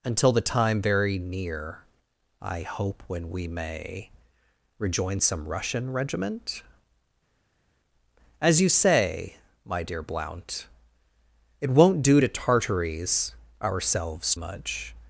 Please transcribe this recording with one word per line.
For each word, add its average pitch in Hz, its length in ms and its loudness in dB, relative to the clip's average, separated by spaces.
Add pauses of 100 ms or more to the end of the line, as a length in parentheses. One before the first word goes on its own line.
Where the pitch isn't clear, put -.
"Until 127 280 2
the 117 100 4
time 110 400 0
very 98 380 2
near, 87 680 -8 (560)
I 92 200 -6
hope - 460 -6
when 85 220 -8
we 90 180 -6
may 82 640 -8 (680)
rejoin 95 400 -2
some 80 280 -2
Russian 117 440 -6
regiment?" 175 720 -6 (1800)
"As 160 180 6
you 185 100 6
say, 95 680 2 (280)
my 87 200 -4
dear 82 180 -6
Blount, 80 680 -8 (920)
it 135 100 -4
won't 160 320 8
do 139 180 8
to 131 100 6
Tartarise 90 1040 0 (280)
ourselves 90 720 -4
much. - 600 -10 (140)